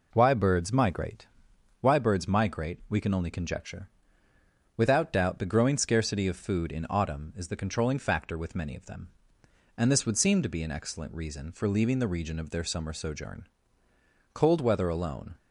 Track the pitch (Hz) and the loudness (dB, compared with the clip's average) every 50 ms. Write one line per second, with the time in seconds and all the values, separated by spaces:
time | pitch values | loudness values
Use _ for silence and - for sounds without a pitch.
0 | _ _ - 113 120 131 139 107 98 95 92 90 87 92 117 135 135 92 78 - | _ _ 4 6 6 6 6 4 4 4 4 4 2 0 2 2 2 2 0 -2
1 | 82 - 107 - - _ _ - - _ _ _ _ _ _ _ - 127 147 151 | -6 -8 -8 -14 -20 _ _ -20 -20 _ _ _ _ _ _ _ 4 4 4 4
2 | 117 113 101 92 82 87 95 104 113 98 - - 80 80 87 - - - 104 107 | 4 2 2 2 0 0 2 2 2 0 -2 -4 -6 -6 -8 -10 -8 -4 -2 0
3 | - 107 98 92 87 82 - - 87 80 80 - - - - 90 95 - _ _ | 0 0 0 0 -2 -2 -4 -6 -4 -4 -4 -6 -8 -10 -14 -14 -14 -16 _ _
4 | _ _ _ _ _ _ _ _ _ _ _ _ _ _ _ - 113 - 135 156 | _ _ _ _ _ _ _ _ _ _ _ _ _ _ _ 0 4 4 4 2
5 | 165 - - 98 90 92 - - 104 87 95 113 117 135 143 135 - - 117 113 | 2 0 0 2 2 2 0 -2 -6 2 2 4 4 4 2 0 0 2 2 2
6 | 107 - 110 101 98 95 90 - - - 101 87 85 80 71 80 82 - - 104 | 2 2 0 0 0 0 -2 -2 -4 -2 0 0 0 -2 -4 -6 -4 0 0 0
7 | 98 - 73 71 78 80 - - 87 - 104 - - 95 - 117 117 123 135 143 | 0 0 -2 -8 -8 -10 -10 -10 -8 -8 -6 -6 -6 -4 0 0 0 2 0 0
8 | - - 92 - - - 85 80 82 - - 92 80 71 62 - - - - 92 | 0 0 0 0 0 -4 -6 -6 -6 -6 -4 -6 -6 -6 -8 -12 -14 -14 -14 -14
9 | 90 - _ _ _ _ _ _ - _ _ _ _ _ _ - 117 123 139 139 | -14 -16 _ _ _ _ _ _ -20 _ _ _ _ _ _ 0 2 2 2 2
10 | - 117 104 - - - 202 190 139 101 - 82 80 80 71 76 - - - 82 | 2 0 0 2 2 2 2 2 0 -2 -4 -4 -4 -4 -6 -6 -8 -10 -10 -10
11 | 78 - - 82 82 78 69 69 67 82 87 - 107 101 98 107 113 117 131 127 | -10 -10 -8 -8 -8 -8 -8 -10 -10 -12 -6 -2 -2 0 2 2 2 2 2 0
12 | 123 101 87 85 80 78 80 80 80 76 - 85 82 - - 87 80 78 80 - | 0 0 -2 -2 -4 -4 -4 -6 -6 -4 -4 -4 -4 -4 -4 -4 -4 -6 -6 -6
13 | - 80 73 - - 52 50 - - _ _ _ _ _ _ _ _ _ _ _ | -6 -6 -6 -6 -10 -12 -12 -14 -16 _ _ _ _ _ _ _ _ _ _ _
14 | _ _ _ _ _ _ _ - 151 156 170 165 131 117 104 90 92 87 82 85 | _ _ _ _ _ _ _ 2 4 4 4 4 4 2 2 4 2 0 0 -2
15 | 90 78 69 53 50 - 87 - _ _ | -2 -4 -6 -8 -10 -14 -16 -20 _ _